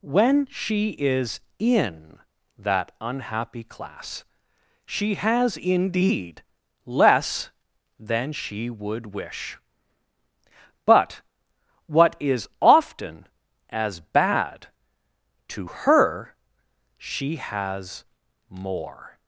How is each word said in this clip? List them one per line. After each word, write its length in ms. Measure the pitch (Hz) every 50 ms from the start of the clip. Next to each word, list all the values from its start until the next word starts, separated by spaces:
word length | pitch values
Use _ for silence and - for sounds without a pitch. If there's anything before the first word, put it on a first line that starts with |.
When 460 | - 147 135 185 226 254 277 285 285
she 440 | - - - - - 214 208 208 220
is 480 | - - 143 139 131 131 127 117 - - _ _ _ _
in 600 | 220 240 247 214 135 95 82 80 78 80 - - _ _ _ _ _ _ _
that 340 | - 98 101 98 92 90 - _ _
unhappy 640 | 110 120 127 - 107 - 110 110 110 - - 120 113
class 600 | _ - - - 73 76 - - - - - - _ _ _ _ _ _ _ _ _ _ _ _
she 280 | - - - 202 214 202
has 420 | 143 - 214 233 247 247 240 -
indeed 880 | - 110 180 185 175 185 196 170 180 185 190 208 113 90 85 82 - _ _ _ _ _ _ _ _ _
less 680 | 123 120 139 202 208 139 135 147 - - - - - _ _ _ _ _ _ _ _ _ _
than 340 | 110 107 117 113 127 147 147
she 360 | - - - 104 104 117 120
would 440 | 120 104 104 104 107 120 113 107 95
wish, 440 | 101 90 - - - - - - - _ _ _ _ _ _ _ _ _ _ _ _ _ _ _ _ _ _ _ - - _ _ _ _
but 360 | - 226 160 95 - - - _ _ _ _ _ _ _ _ _ _ _ _ _
what 300 | - 147 160 170 165 - -
is 300 | 147 143 131 120 - - _ _
often 680 | - 214 277 320 302 - - - 101 85 80 80 92 _ _ _ _ _ _ _ _ _
as 300 | - 110 110 107 95 85
bad 680 | 80 _ - 143 175 196 - 135 90 73 - - - - _ _ _ _ _ _ _ _ _ _ _ _ _ _ _ -
to 180 | - 107 92
her 680 | 87 - - - 269 311 302 - 82 80 92 113 - _ _ _ _ _ _ _ _ _ _ _ _ _
she 400 | _ - - - - 139 139 165
has 680 | 139 - - 120 104 98 95 95 98 95 90 - - _ _ _ _ _ _ _ _ _ _
more. 680 | 92 92 95 95 95 85 78 73 65 - - - - _ _